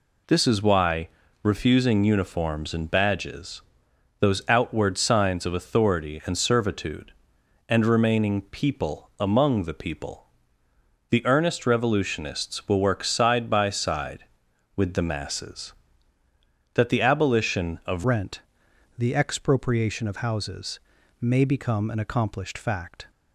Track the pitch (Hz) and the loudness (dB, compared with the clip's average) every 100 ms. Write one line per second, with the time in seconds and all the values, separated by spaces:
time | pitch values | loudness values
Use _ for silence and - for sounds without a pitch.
0 | _ _ - 165 131 104 104 95 87 82 | _ _ 0 2 4 2 4 4 4 -2
1 | 82 _ _ _ 107 101 127 127 127 104 | -6 _ _ _ -2 2 4 4 4 2
2 | 104 104 90 - 80 76 78 85 80 95 | 4 2 0 -4 -4 -4 -6 -6 -2 0
3 | 101 95 73 - - - _ _ _ _ | 0 -2 -6 -12 -14 -18 _ _ _ _
4 | _ _ 104 95 - 120 123 113 101 92 | _ _ 0 2 2 2 2 0 0 0
5 | - 113 98 90 90 87 - 117 107 87 | 0 2 2 0 -4 -6 0 2 2 2
6 | 76 76 - 87 - 120 104 - 82 - | -4 -10 -6 -4 0 0 0 -6 -8 -10
7 | - _ _ _ _ _ - 117 110 113 | -14 _ _ _ _ _ 0 2 4 4
8 | 113 110 107 101 - - 147 - 78 73 | 4 2 2 -2 -6 -2 -2 -2 -6 -6
9 | - _ 98 110 147 113 82 76 87 76 | -14 _ 0 2 2 0 -2 -8 -8 -8
10 | - - _ _ _ _ _ _ _ _ | -10 -14 _ _ _ _ _ _ _ _
11 | _ 120 123 139 170 - 123 117 117 104 | _ 0 4 2 2 -2 0 2 2 0
12 | 92 - 73 - - - - 98 98 92 | 0 -6 -8 -8 -8 -10 0 2 2 0
13 | - - 120 120 113 107 101 101 - 76 | -4 0 2 2 0 0 0 -2 -4 -4
14 | 65 - - _ _ _ _ - 95 90 | -6 -12 -20 _ _ _ _ -2 0 0
15 | 85 73 73 - - - - - _ _ | -2 -4 -6 -10 -10 -16 -18 -20 _ _
16 | _ _ _ _ _ _ _ - 120 117 | _ _ _ _ _ _ _ 0 2 2
17 | 117 147 151 117 107 101 85 82 - 90 | 2 2 2 2 0 -2 -4 -6 -6 -2
18 | 123 117 90 - _ _ _ _ _ - | 0 0 -4 -12 _ _ _ _ _ -4
19 | 120 143 - - - 131 - 117 110 - | -2 0 -2 -2 0 0 2 0 0 -2
20 | 107 98 120 110 98 92 95 - _ _ | -6 -4 -4 -4 -6 -10 -12 -14 _ _
21 | _ _ 120 127 135 143 - 107 107 113 | _ _ 0 2 2 0 0 -2 -2 -4
22 | 107 123 107 - 90 - - 95 85 - | -2 -2 -2 -4 -10 -6 -4 -6 -8 -18
23 | - _ _ | -20 _ _